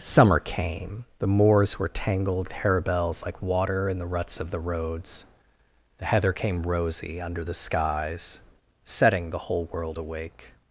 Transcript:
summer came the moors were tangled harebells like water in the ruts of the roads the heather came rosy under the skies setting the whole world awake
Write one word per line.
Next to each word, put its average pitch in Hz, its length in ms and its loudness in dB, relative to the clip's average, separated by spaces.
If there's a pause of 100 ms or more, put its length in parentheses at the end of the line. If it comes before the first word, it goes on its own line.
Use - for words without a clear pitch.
summer 101 360 8
came 87 640 -6 (140)
the - 80 -2
moors 101 500 6
were 95 100 -4
tangled 92 640 -2
harebells 90 720 0
like - 180 -8
water 95 460 0
in 95 100 -2
the 87 80 -6
ruts 87 320 -2
of 82 120 -6
the 87 80 -4
roads 82 680 -4 (720)
the - 80 -10
heather 95 300 2
came 87 300 -4
rosy 85 580 -2
under 85 200 -6
the 82 120 -4
skies 78 880 -2 (420)
setting 95 460 2
the 78 80 -6
whole 85 340 -2
world 82 260 -6
awake 80 600 -10 (140)